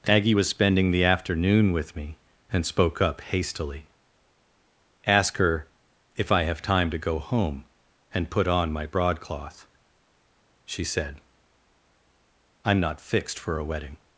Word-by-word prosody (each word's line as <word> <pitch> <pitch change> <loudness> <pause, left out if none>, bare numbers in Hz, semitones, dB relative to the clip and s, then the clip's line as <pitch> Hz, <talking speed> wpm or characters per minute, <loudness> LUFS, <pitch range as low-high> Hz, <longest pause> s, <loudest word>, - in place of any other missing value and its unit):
Aggie 105 +1 +6
was 100 -2 +3
spending 95 -3 +3
the 90 0 +3
afternoon 95 +3 +4
with 80 0 -4
me, 75 0 -10 0.3
and - - 0
spoke - - +1
up - - +1
hastily. 80 -5 -5 1.2
"Ask 100 -1 +4
her 80 -3 +1 0.5
if - - -3
I 90 - +5
have 85 +1 -3
time 90 -4 +2
to 85 - -3
go 80 0 -3
home 80 - -2 0.5
and 85 -2 -3
put 100 -3 +1
on 90 -3 +1
my 75 0 -5
broadcloth," 90 +1 -4 1.0
she - - -6
said. 75 +1 -4 1.4
"I'm 100 -1 +4
not 80 -3 -2
fixed - - -2
for 85 -2 -4
a 75 - -5
wedding." 75 -1 -8
85 Hz, 140 wpm, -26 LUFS, 80-95 Hz, 1.4 s, Aggie